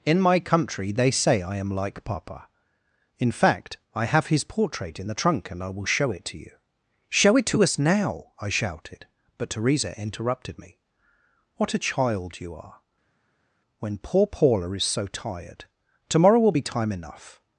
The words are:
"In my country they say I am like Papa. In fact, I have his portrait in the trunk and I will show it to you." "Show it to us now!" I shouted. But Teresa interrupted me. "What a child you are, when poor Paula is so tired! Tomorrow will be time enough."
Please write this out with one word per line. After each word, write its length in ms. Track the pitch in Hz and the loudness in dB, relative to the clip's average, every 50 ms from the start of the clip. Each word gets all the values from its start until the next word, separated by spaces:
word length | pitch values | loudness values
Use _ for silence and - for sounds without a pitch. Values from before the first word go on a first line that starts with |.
| _ | _
"In 140 | 147 160 185 | 2 4 4
my 200 | 190 180 180 180 | 6 4 4 2
country 520 | - - 170 165 143 - - - 95 98 | 2 2 2 2 2 -2 -6 -6 -4 -2
they 200 | 104 123 123 135 | 0 2 2 2
say 300 | 127 - - 165 127 101 | 2 2 2 2 2 2
I 160 | 87 90 101 | 0 -4 -4
am 120 | 101 98 98 | -4 -4 -4
like 340 | 98 95 98 101 - - _ | -2 -2 -4 -6 -8 -10 _
Papa. 440 | - 101 80 _ - - - - _ _ _ _ _ _ _ _ _ _ _ _ _ _ _ | -8 -8 -8 _ -12 -16 -16 -16 _ _ _ _ _ _ _ _ _ _ _ _ _ _ _
In 120 | 127 120 | -2 -2
fact, 460 | 110 - - 180 113 90 - - - _ _ _ _ | 2 4 4 4 4 2 -6 -16 -18 _ _ _ _
I 120 | 110 113 | -4 -2
have 220 | 113 139 160 - | 2 2 2 2
his 160 | - 156 143 - | 2 0 0 0
portrait 560 | - - 220 220 156 - - 98 85 78 - | -4 -2 -2 -2 -2 -2 -8 -8 -8 -8 -8
in 100 | 92 104 | -8 -6
the 60 | 110 | -6
trunk 360 | - - 175 165 104 - - | 0 0 0 0 0 -4 -8
and 120 | 85 87 | -10 -8
I 80 | 92 95 | -8 -8
will 140 | 95 101 98 | -6 -6 -4
show 260 | - - - 147 127 | -4 -2 0 0 -2
it 140 | 98 82 _ | -2 -6 _
to 120 | - - 80 | -14 -14 -14
you." 140 | - - _ _ _ _ _ _ _ _ _ _ _ _ | -18 -18 _ _ _ _ _ _ _ _ _ _ _ _
"Show 260 | - - - 202 214 | 0 4 4 6 6
it 100 | 277 240 | 4 2
to 160 | - - 214 | 2 4 4
us 160 | 196 - - - | 4 4 2 2
now!" 540 | 139 156 185 208 196 127 87 - - _ _ - | 2 2 2 2 0 -2 -4 -6 -12 _ _ -10
I 100 | - 104 | -6 -4
shouted. 580 | - - 117 95 80 76 _ - - _ - _ _ _ _ _ _ | -2 -2 -2 -4 -6 -10 _ -18 -18 _ -20 _ _ _ _ _ _
But 140 | - 123 - | -8 -8 -6
Teresa 440 | - 113 107 127 147 143 - 90 - - | -4 0 2 2 2 2 0 -6 -6 -6
interrupted 580 | 104 107 - - 113 120 131 - _ - - | -8 -8 -6 -4 -4 -4 -4 -4 _ -12 -12
me. 220 | - - 92 _ _ _ _ _ _ _ _ _ _ _ _ _ _ _ _ _ | -12 -18 -20 _ _ _ _ _ _ _ _ _ _ _ _ _ _ _ _ _
"What 180 | _ 214 - - | _ -2 -2 -2
a 100 | 202 - | -4 -4
child 560 | - - - 131 123 110 95 90 90 - - | -2 0 0 0 0 0 -2 -4 -8 -10 -12
you 140 | 87 87 80 | -12 -12 -12
are, 280 | 78 - - - - _ _ _ _ _ _ _ _ _ _ _ _ _ _ _ _ _ _ _ _ | -12 -16 -18 -20 -20 _ _ _ _ _ _ _ _ _ _ _ _ _ _ _ _ _ _ _ _
when 180 | - 107 104 95 | -6 -6 -6 -6
poor 300 | - - - 185 208 202 | -6 0 2 2 2 2
Paula 440 | - - 160 135 117 98 87 90 98 | 2 2 4 4 4 2 0 -4 -4
is 100 | 95 - | -4 -4
so 240 | - - 117 101 98 | -4 -2 -4 -6 -6
tired! 560 | - - - 117 95 87 85 - - - - _ _ _ _ _ _ _ _ _ | -8 -8 -8 -8 -8 -8 -12 -14 -18 -20 -20 _ _ _ _ _ _ _ _ _
Tomorrow 300 | - 165 165 196 220 240 | 4 6 8 8 8 8
will 140 | 226 214 | 4 4
be 260 | 165 147 - - - | 2 2 -4 -2 -4
time 160 | 120 113 107 | -2 -2 -2
enough." 480 | 101 90 82 80 - - - - - _ _ _ _ | -4 -6 -8 -14 -16 -18 -20 -20 -20 _ _ _ _